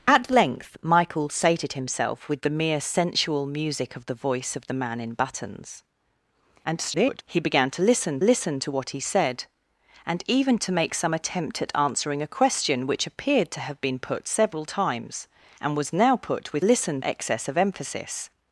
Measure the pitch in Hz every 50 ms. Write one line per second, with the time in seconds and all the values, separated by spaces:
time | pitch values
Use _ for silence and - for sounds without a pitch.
0 | _ - 285 269 247 - 254 247 196 135 117 - - - - - - 160 170 170
1 | 170 - - 160 147 147 - - - 165 170 160 - 135 - 139 131 123 - -
2 | 120 113 117 - - - 151 135 - 147 151 156 160 160 156 147 - - - 190
3 | 175 175 - - - 175 151 143 139 139 143 151 156 156 143 - 131 - - 131
4 | 120 - 127 117 - 139 127 127 127 - - 131 - - 131 131 131 120 117 120
5 | 117 117 117 - 131 135 - - - 95 98 - - - - - _ _ _ _
6 | _ _ _ _ _ _ _ _ _ _ _ _ _ - 160 165 - - - 254
7 | 226 269 - - _ _ - 175 156 160 - 147 131 135 - - 180 220 247 -
8 | - 175 143 131 180 220 254 - - 180 143 135 - 151 135 135 127 - - 139
9 | - - - 202 165 131 123 - - _ _ _ _ _ _ _ _ _ _ -
10 | - - 170 175 - - 226 269 269 269 240 208 - - 185 170 165 - - -
11 | - 165 160 160 - - - 185 160 - - - - - - - 143 143 110 -
12 | - 151 143 147 151 - - - 254 269 - - - - 139 123 131 131 - -
13 | - - _ - - 269 285 247 170 - - 156 127 135 143 _ - 135 127 127
14 | - - 135 - - - - - 220 208 - 156 156 - - 196 190 160 123 117
15 | 117 - - - - _ _ _ _ - - _ - 147 147 147 147 - - 170
16 | 226 262 262 208 - - 135 - - - - 147 170 208 247 - - 180 151 135
17 | 131 143 - - - - 113 113 - - 135 165 190 202 185 - 139 - - 95
18 | - - - - - - _ _ _ _